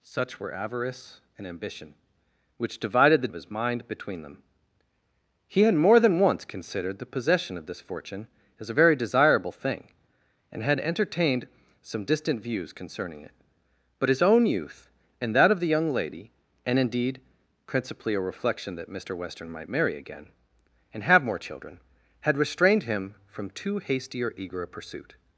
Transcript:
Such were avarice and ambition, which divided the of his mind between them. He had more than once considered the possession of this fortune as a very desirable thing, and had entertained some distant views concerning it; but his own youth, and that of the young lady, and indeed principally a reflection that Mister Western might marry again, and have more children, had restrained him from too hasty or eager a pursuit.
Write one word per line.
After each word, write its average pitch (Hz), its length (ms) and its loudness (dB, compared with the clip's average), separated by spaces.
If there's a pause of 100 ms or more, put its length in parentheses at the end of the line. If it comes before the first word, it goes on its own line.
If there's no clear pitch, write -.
Such - 360 -6
were 87 140 -8
avarice 120 680 -8 (160)
and 101 80 -12
ambition, 87 480 -10 (640)
which - 220 -6
divided 127 420 6
the 123 60 -4
of 104 80 -8
his 82 160 -12
mind 113 360 -4
between 95 360 -10
them. 76 200 -18 (1040)
He 196 140 4
had 214 120 6
more 190 260 8
than 202 180 4
once 170 260 4
considered 95 540 -6
the - 160 -12
possession 135 420 -2
of 80 100 -10
this 87 140 -10
fortune 95 460 -10 (320)
as 107 100 -12
a 113 120 0
very 165 160 6
desirable 127 560 2
thing, - 360 -6 (640)
and - 120 -8
had 135 180 0
entertained 165 680 0 (360)
some 107 220 -6
distant 143 360 0
views 101 320 -4
concerning 85 500 -10
it; 76 80 -18 (720)
but 131 80 2
his 131 140 2
own 220 220 6
youth, 98 440 -2 (320)
and 113 160 -2
that 170 160 8
of 185 80 0
the 175 80 0
young 156 240 2
lady, 87 400 -4 (340)
and 123 140 2
indeed 123 400 0 (480)
principally - 460 -2
a 98 60 0
reflection 92 540 -2
that 85 140 -8
Mister 95 260 -8
Western 85 360 -8
might 80 180 -10
marry 117 280 -2
again, 73 340 -14 (640)
and 110 120 -10
have 165 180 6
more 107 160 -2
children, 76 400 -12 (440)
had 147 140 2
restrained 175 480 2
him 104 300 -4 (140)
from 98 220 -10
too 202 280 -6
hasty 131 420 -4
or 120 160 -4
eager 90 280 -6
a 85 40 -10
pursuit. - 460 -14 (240)